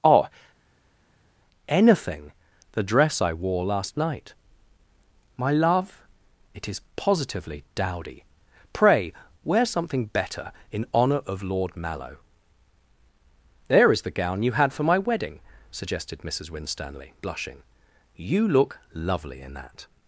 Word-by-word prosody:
oh, - - +8 1.4
anything. 90 - +4 0.4
The 110 - -1
dress 140 +10 +3
I 85 -2 +2
wore 90 +2 -3
last 100 +1 -3
night." 155 -2 -3 1.0
"My 130 +2 0
love, 175 +5 +3 0.6
it - - -10
is - - -6
positively 100 - -2
dowdy. 85 -8 -5 0.5
Pray - - +5 0.3
wear 230 +4 +3
something 165 - -2
better 105 - -4 0.2
in 110 +2 -4
honour 135 +4 +4
of 95 +1 -7
Lord 95 -1 -3
Mallow. 80 -6 -9 1.5
There - - +8
is - - +1
the - - -8
gown 90 +4 -2
you 125 +1 +2
had 140 -2 +3
for 150 - -3
my 175 +4 +5
wedding," 230 +3 -3 0.3
suggested - - -7
Missus 80 - -6
Winstanley, 70 -3 -9
blushing. - - -7 0.5
"You 205 +7 0
look 140 -7 +3
lovely 80 -6 -5
in 65 +1 -15
that." 65 -2 -15
100 Hz, 125 wpm, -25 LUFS, -, 1.5 s, oh